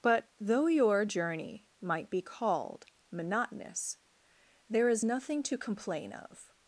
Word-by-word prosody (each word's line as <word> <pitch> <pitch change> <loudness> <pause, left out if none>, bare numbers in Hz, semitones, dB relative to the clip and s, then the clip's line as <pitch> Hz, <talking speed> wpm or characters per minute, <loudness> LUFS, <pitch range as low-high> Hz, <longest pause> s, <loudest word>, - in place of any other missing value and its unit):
But 230 -1 +4
though 230 +9 +3
your 225 -11 +5
journey 200 +3 -4
might 165 -4 -2
be 185 -1 -1
called - - -2 0.2
monotonous, 180 +8 -3 0.7
there 230 +2 +4
is 230 -1 +3
nothing 265 +6 0
to 270 -1 -1
complain 215 -4 -5
of. - - -16
225 Hz, 125 wpm, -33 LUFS, 195-245 Hz, 0.7 s, your